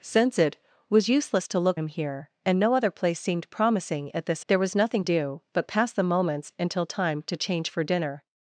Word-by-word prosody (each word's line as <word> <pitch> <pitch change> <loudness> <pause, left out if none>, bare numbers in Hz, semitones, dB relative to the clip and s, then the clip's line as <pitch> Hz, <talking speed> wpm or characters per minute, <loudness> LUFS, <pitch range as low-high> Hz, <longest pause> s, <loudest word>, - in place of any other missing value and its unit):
Since 235 +1 +2
it 155 -3 +3 0.3
was 215 -1 +5
useless 240 -8 +2
to 185 - +1
look 180 -1 +2
him 160 0 -3
here, 150 -2 -6
and 185 -1 +3
no 220 +5 +4
other 240 -6 +3
place 170 -1 -1
seemed 175 -3 -3
promising 185 -10 0
at 165 - -3
this 165 -2 -2
there 195 - +5
was 190 +1 -1
nothing 215 0 +2
do 160 -6 -1
but 175 - -1
pass 225 +3 +1
the 195 - +1
moments 175 -5 0
until 175 0 -1
time 160 -4 -2
to 175 - -5
change 165 0 -2
for 165 - -2
dinner. 150 -4 -2
180 Hz, 215 wpm, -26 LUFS, 160-200 Hz, 0.3 s, was